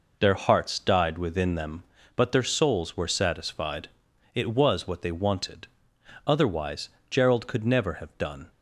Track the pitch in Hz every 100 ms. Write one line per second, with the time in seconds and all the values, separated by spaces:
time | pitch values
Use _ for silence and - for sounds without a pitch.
0 | _ _ 104 95 - 101 - - - 95
1 | 82 80 87 92 90 82 78 82 - _
2 | - - 123 135 123 - 151 101 82 -
3 | 85 - 92 80 - - 78 76 - _
4 | _ _ _ 131 113 113 143 90 - 87
5 | 87 85 101 95 - 82 - _ _ _
6 | - - - 147 135 80 76 73 - _
7 | _ - 127 120 113 117 110 127 95 80
8 | 78 _ 80 69 80 _